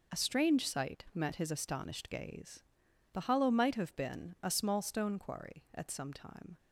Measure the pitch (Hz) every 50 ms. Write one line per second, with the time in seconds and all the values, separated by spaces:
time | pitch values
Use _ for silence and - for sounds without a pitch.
0 | _ _ - - - - - 254 302 330 302 262 - - - 143 131 - - _
1 | - - - 170 156 147 - - 165 156 156 147 - - 170 - - - - -
2 | - - - - - - - - - - - - _ _ _ _ _ _ _ _
3 | _ _ - 190 - - 254 277 277 262 233 233 233 277 269 233 180 - _ -
4 | 135 123 123 - - 175 180 _ - 185 - - - 208 202 208 196 - - 220
5 | 214 208 202 190 - - - - - - - - _ _ - - 165 - - -
6 | 135 139 147 - - - - - - - 175 - _ _